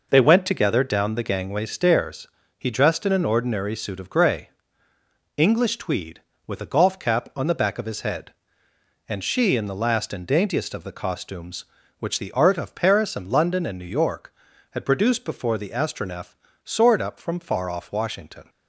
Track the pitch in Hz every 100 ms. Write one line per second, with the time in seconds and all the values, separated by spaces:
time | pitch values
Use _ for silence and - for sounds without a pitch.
0 | _ 135 123 190 185 160 104 113 131 101
1 | 104 110 113 98 95 101 110 - 180 143
2 | 80 - - _ _ _ 127 113 147 160
3 | 196 190 135 117 123 107 101 110 - 92
4 | 92 156 165 80 - _ _ _ _ _
5 | _ _ _ - 175 226 233 - - 123
6 | 80 - _ _ - 101 95 139 185 -
7 | - 113 - - 143 151 104 - 110 107
8 | 110 85 - _ _ _ _ _ _ _
9 | - 104 - - 226 123 104 95 117 113
10 | - 95 87 147 196 147 - 95 90 -
11 | 98 90 - 92 87 - - _ _ _
12 | 104 - 95 123 165 185 104 - 180 208
13 | 220 - 92 127 170 185 160 92 90 113
14 | 151 82 - _ _ _ _ 123 - 135
15 | 226 240 - - 120 110 101 113 151 -
16 | 95 87 85 _ _ _ - - 240 196
17 | 101 - - 170 - 101 92 87 - 104
18 | 110 - 78 - - _